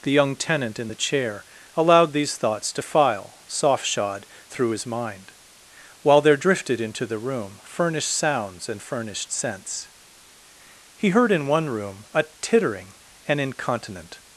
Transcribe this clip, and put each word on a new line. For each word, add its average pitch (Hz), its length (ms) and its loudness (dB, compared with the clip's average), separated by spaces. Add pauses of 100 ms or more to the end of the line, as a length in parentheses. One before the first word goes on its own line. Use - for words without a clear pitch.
The 139 80 -2
young 139 240 4
tenant 131 440 -4
in 117 100 -6
the 107 80 -8
chair 117 480 -2 (320)
allowed 165 380 6
these 147 220 -2
thoughts 107 380 -4
to 139 80 -4
file, 123 580 0 (100)
soft - 380 0
shod, 101 400 -4 (220)
through 120 220 -2
his 107 160 -6
mind, 113 460 -8 (720)
while 147 180 8
there 151 140 6
drifted 135 440 0
into 110 260 -4
the 110 120 -6
room 110 460 -8
furnished 160 460 -2
sounds 107 600 -2
and 104 100 -8
furnished 113 520 -8
scents. - 580 -8 (1040)
He 208 140 2
heard 220 220 4
in 151 160 0
one 156 220 0
room 101 440 -6
a 156 120 2 (160)
tittering 107 520 0 (320)
and 143 140 0
incontinent 113 800 -6 (160)